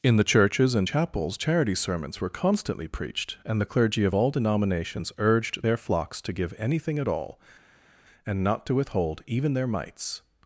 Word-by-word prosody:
In 125 -4 +6
the 105 - +6
churches 110 +5 +5
and 100 -5 +2
chapels 155 - -1
charity 155 - +2
sermons 85 -6 -2
were 90 - -2
constantly 185 - -1
preached, - - -5
and 110 -1 -1
the 105 - 0
clergy 110 -3 +2
of 100 0 +2
all 115 +7 +3
denominations 105 - -1
urged 110 +2 +2
their 115 0 +2
flocks 85 -9 -3
to - - -5
give 90 -1 -4
anything 150 +7 -1
at 145 - -2
all, - - -4 0.9
and 95 -3 -2
not 105 +3 0
to 135 - -1
withhold 95 - -1
even 135 +5 0
their 130 0 0
mites. 95 - -4
110 Hz, 180 wpm, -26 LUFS, 95-130 Hz, 0.9 s, In